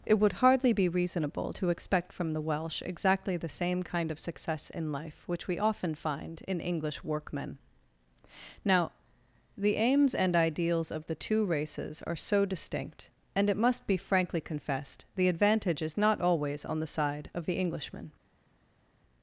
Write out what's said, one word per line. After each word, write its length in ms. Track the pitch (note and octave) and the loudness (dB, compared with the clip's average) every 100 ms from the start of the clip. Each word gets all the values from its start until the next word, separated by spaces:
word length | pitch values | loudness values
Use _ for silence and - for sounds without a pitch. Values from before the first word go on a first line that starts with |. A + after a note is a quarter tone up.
It 100 | - | 2
would 180 | G#3 G#3 | 4 4
hardly 400 | - B3+ C4 B3+ | 4 4 6 4
be 160 | G3+ F3+ | 4 2
reasonable 640 | F3 F3+ F3 D3+ - - | 2 0 0 -2 -2 -4
to 180 | - F3 | -2 -2
expect 420 | E3+ - F3+ - | -2 0 0 0
from 200 | - E3 | -4 -2
the 80 | D#3 | -2
Welsh 420 | D#3 D3+ D#3+ - | -2 -2 -4 -6
exactly 540 | - E3+ F#3+ F#3+ - F3 | -8 0 2 2 0 -4
the 120 | D#3+ | -4
same 340 | - F3 F3+ | -2 0 0
kind 280 | F3+ F3 E3 | -2 -2 -2
of 80 | D3+ | -4
success 520 | - - - D#3 - | -6 -6 -4 -4 -6
in 220 | E3+ D#3+ | -6 -4
life 300 | C#3+ D#3+ - - | -4 -8 -12 -6
which 200 | E3+ - | -4 -2
we 120 | F3 | 0
often 360 | G#3+ G#3 E3+ | 0 0 -4
find 480 | D#3 D#3+ D3 E3 E3 - | -2 -4 -4 -6 -10 -4
in 120 | F3+ | -4
English 440 | - E3+ D3+ - | -2 -2 -2 -4
workmen; 540 | D#3 D3+ - C#3+ C3+ C#3+ - _ _ _ _ _ - - - - | -4 -4 -4 -6 -6 -10 -18 _ _ _ _ _ -20 -20 -20 -4
now 280 | G3 F#3 E3+ _ _ _ _ _ _ - | 2 2 2 _ _ _ _ _ _ -2
the 180 | G3+ - | 0 2
aims 380 | A#3 C#4+ C#4 | 4 4 4
and 200 | - F#3 | 4 2
ideals 560 | E3+ E3 D#3 E3+ E3+ E3 | 4 2 2 0 2 0
of 160 | D#3 - | -6 -4
the 80 | |
two 300 | D#3+ - G#3+ | -6 0 2
races 580 | G3+ D3+ D#3 - C#3 D3+ - | 2 0 0 -4 -6 -6 -6
are 100 | E3 | -4
so 300 | - G3+ G3 | 2 2 2
distinct, 640 | F#3+ - C#3+ C3+ - - _ _ - | -2 -4 -6 -6 -12 -20 _ _ 0
and 140 | G3+ | 2
it 60 | G3+ | 4
must 300 | A#3+ B3 - | 2 2 0
be 100 | F#3 | -2
frankly 440 | - F#3+ F3+ E3 | 2 0 2 -2
confessed 640 | - D3+ - C3+ C#3+ - - - | -4 -6 -2 -4 -4 -12 -10 2
the 120 | F#3 | 2
advantage 540 | E3+ G#3 A3 F#3+ D#3+ | 4 4 4 0 0
is 160 | D#3+ - | -2 2
not 220 | G#3+ G#3+ | 2 2
always 440 | F3 E3+ C#3+ D3 | 2 2 0 -4
on 160 | - D#3+ | -4 -4
the 60 | D#3 | -2
side 440 | - D3 D3 D3+ | 0 -2 -2 -6
of 120 | F3+ E3 | -6 -2
the 120 | F3+ | 0
Englishman. 540 | F3+ D#3 - - E3 - _ _ _ _ _ _ _ _ _ _ | 0 -2 -8 -10 -14 -16 _ _ _ _ _ _ _ _ _ _